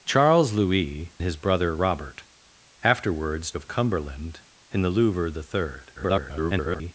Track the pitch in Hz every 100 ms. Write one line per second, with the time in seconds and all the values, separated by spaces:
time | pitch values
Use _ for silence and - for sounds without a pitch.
0 | - 131 147 165 139 104 95 95 76 73
1 | 85 - 87 78 98 92 87 80 92 78
2 | 73 - - _ _ _ _ _ 113 123
3 | 107 80 78 80 80 80 - - 120 90
4 | 73 71 80 - - _ _ 101 92 95
5 | 117 90 82 78 76 101 80 65 - -
6 | - 95 69 73 80 95 76 87 82